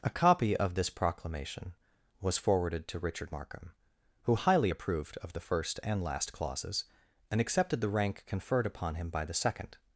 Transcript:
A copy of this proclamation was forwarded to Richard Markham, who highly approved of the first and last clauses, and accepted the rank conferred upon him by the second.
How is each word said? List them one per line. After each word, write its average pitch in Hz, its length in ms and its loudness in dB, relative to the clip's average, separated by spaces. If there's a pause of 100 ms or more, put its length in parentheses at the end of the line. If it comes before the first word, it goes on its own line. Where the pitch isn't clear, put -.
A - 60 0
copy 143 480 6
of 92 160 2
this 90 160 0
proclamation 85 840 -4 (480)
was 95 180 0
forwarded 87 480 2
to 87 120 -6
Richard 80 360 -4
Markham, 76 400 -10 (500)
who 117 140 4
highly 151 340 4
approved 78 540 -2
of 82 100 -12
the - 80 -6
first - 420 -2
and 101 220 0
last 69 300 -4
clauses, - 500 -4 (460)
and 110 100 2
accepted 160 400 0
the 107 80 0
rank 101 380 0
conferred 113 400 0
upon 82 300 -4
him 82 120 -4
by 78 160 -2
the 82 100 -8
second. - 440 -2 (160)